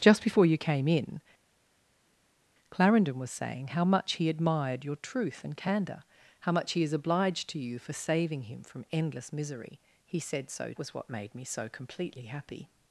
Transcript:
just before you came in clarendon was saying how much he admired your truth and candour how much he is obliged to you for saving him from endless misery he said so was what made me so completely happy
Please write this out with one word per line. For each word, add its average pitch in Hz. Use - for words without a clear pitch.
just 208
before 202
you 160
came 143
in 156
clarendon 185
was 127
saying 120
how 165
much 185
he 165
admired 156
your 143
truth -
and 147
candour 196
how 180
much 170
he 170
is 151
obliged 170
to 165
you 120
for -
saving 160
him 110
from -
endless 156
misery 147
he -
said 139
so 117
was -
what -
made 107
me 127
so 113
completely -
happy 139